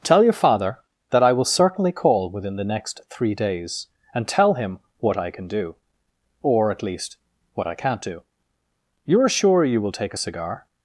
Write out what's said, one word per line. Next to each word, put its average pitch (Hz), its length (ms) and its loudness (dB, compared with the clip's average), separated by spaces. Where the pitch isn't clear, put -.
"Tell 190 200 6
your 233 100 4
father 107 460 2
that 123 100 4
I 123 120 6
will 123 120 2
certainly 180 460 2
call 110 380 0
within 98 260 -8
the 101 80 -4
next 104 460 -6
three 107 260 -2
days 92 520 -6
and 117 140 -4
tell 202 280 2
him 98 240 -6
what 101 180 0
I 87 140 -4
can 92 160 -14
do; 87 280 -6
or, 110 300 2
at 98 100 -6
least, 92 360 -8
what 87 140 -4
I 85 80 -6
can't 127 280 -4
do. 85 220 -10
You 185 160 2
are 262 80 4
sure 185 360 4
you 120 160 2
will 101 120 -2
take 104 220 -8
a 92 40 -8
cigar?" 85 500 -8